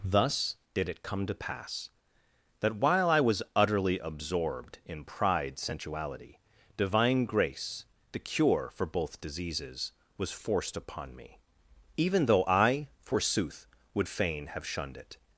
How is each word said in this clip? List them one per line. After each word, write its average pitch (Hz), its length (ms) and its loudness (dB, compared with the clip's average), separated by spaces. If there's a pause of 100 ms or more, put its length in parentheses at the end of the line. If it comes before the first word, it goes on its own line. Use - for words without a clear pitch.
Thus 101 520 2 (200)
did 90 140 0
it - 140 -8
come 98 240 -4
to 101 80 -4
pass - 560 -10 (720)
that 107 160 0
while 170 320 4
I 156 120 4
was 113 220 2 (120)
utterly 101 440 4
absorbed 78 880 -4
in 78 200 -10
pride 80 540 0
sensuality, 78 800 -8 (380)
divine 117 480 4
grace, - 600 -2 (280)
the 113 60 -6
cure 85 560 2
for 92 120 -2
both 78 340 -4
diseases, 76 720 -8 (240)
was 95 140 -4
forced - 460 -4
upon 67 380 -10
me, - 240 -18 (580)
even 175 300 4
though 98 200 8
I, 117 420 4 (140)
forsooth, - 640 -2 (280)
would 98 140 0
fain 78 420 -2
have 82 200 -10
shunned 67 320 -8
it. - 200 -18 (200)